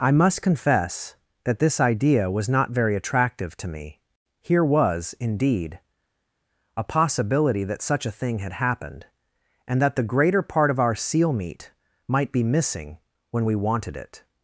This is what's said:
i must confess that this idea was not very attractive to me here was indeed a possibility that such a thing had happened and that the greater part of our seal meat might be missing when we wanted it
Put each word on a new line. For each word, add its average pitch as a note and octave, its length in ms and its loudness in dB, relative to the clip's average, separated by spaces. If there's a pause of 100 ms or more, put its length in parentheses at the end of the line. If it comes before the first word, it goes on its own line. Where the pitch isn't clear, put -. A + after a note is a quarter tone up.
i B2+ 60 4
must D#3+ 320 4
confess B2+ 720 0 (280)
that A#2+ 160 -2
this D#3 200 2
idea A#2+ 520 2
was G#2 180 -2
not C3 220 0
very A2+ 240 2
attractive A2 600 -2
to - 100 -10
me D2+ 320 -10 (420)
here E3+ 240 2
was A2+ 540 2
indeed G#2 600 -2 (960)
a A2 80 -6
possibility C3+ 800 0
that G2 160 -6
such - 240 -4
a A2 80 -4
thing A#2+ 280 -6
had G2 120 -8
happened E2 540 -4 (600)
and B2+ 140 0
that C#3 160 2
the C3 60 0
greater C#3+ 400 2
part D3+ 280 0
of C3 80 -2
our A#2+ 160 2
seal D#3+ 380 0
meat F#2 400 -8 (360)
might C3+ 240 0
be B2 120 2
missing G#2+ 540 -2 (320)
when A#2 160 -2
we A2 100 2
wanted G#2 440 -2
it - 260 -16 (200)